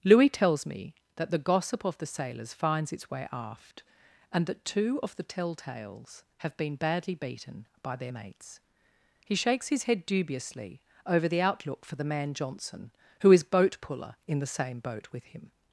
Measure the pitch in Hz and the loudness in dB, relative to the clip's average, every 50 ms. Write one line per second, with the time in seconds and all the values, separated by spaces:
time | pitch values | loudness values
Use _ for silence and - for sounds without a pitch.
0 | - 190 208 240 277 285 - - 202 180 156 143 - 147 - 98 92 - - _ | 10 10 10 10 10 6 6 4 4 4 4 2 -2 -8 -8 -8 -10 -12 -16 _
1 | _ _ _ - 165 - 170 156 135 - 180 190 175 - - - - 190 - - | _ _ _ -6 -2 -2 -2 0 2 4 2 2 2 -2 -6 -4 -4 -6 -4 -4
2 | 160 - - - 139 127 120 120 113 113 - - - 156 156 156 156 - - - | -10 -8 -6 -6 -6 -6 -6 -10 -10 -12 -6 -2 0 0 0 0 -2 -4 -6 -10
3 | - _ 139 131 135 - - 123 117 107 107 - - - - - - _ _ _ | -8 _ -8 -8 -8 -8 -8 -8 -8 -10 -12 -14 -18 -20 -20 -20 -20 _ _ _
4 | _ - _ _ _ _ - 175 170 165 - - _ - - 202 214 233 262 294 | _ -20 _ _ _ _ 0 0 0 0 -4 -6 _ -4 -2 0 0 0 0 -2
5 | - 196 - - 180 - - 185 175 170 165 - - 139 123 117 107 101 98 113 | -4 -6 -6 -10 -12 -8 -6 -4 -4 -4 -4 -6 -8 -10 -10 -8 -10 -10 -12 -14
6 | 120 - - - _ _ _ _ - 156 - - 156 151 143 135 165 156 165 180 | -16 -18 -20 -20 _ _ _ _ -8 -8 -4 -4 -4 -4 -2 -2 0 0 0 0
7 | - - 185 151 147 127 123 110 - - - - 113 _ _ _ - 135 123 120 | -2 -6 -6 -6 -6 -8 -8 -10 -14 -14 -14 -16 -16 _ _ _ -8 -8 -6 -6
8 | 127 123 127 113 104 98 - _ - - - - _ _ _ _ _ _ _ _ | -8 -10 -10 -10 -12 -14 -16 _ -20 -20 -20 -20 _ _ _ _ _ _ _ _
9 | _ _ _ _ _ _ 208 180 - 240 247 247 - - 294 247 - - 233 190 | _ _ _ _ _ _ -2 0 2 0 0 0 0 -2 -2 -2 0 0 0 0
10 | - - 196 190 180 147 135 127 - - - 131 107 92 - - _ _ _ - | 0 -2 0 0 0 -2 -4 -8 -8 -10 -12 -12 -12 -12 -14 -18 _ _ _ -14
11 | _ - 175 170 160 165 175 170 180 190 208 - - 151 - _ - - 156 127 | _ 2 2 2 4 2 0 2 2 0 0 -2 -8 -10 -10 _ -10 -12 -8 -6
12 | 143 147 151 147 143 147 139 - 147 131 135 - - - - 90 98 113 _ _ | -4 -4 -2 -4 -4 -4 -4 -6 -6 -6 -6 -10 -12 -12 -12 -14 -16 -16 _ _
13 | _ _ _ _ - 196 190 175 151 _ - 185 185 190 - - - - 143 120 | _ _ _ _ 10 10 10 10 8 _ 4 4 4 4 2 -4 -10 -10 -8 -8
14 | - 113 120 _ _ - 156 143 139 131 - - 135 127 123 120 - 127 117 107 | -8 -12 -14 _ _ -2 -2 -2 -2 -2 -4 -6 -6 -6 -6 -8 -8 -6 -8 -8
15 | - - - 120 _ - - 170 220 - _ _ _ _ | -10 -10 -14 -14 _ -14 -20 -18 -20 -20 _ _ _ _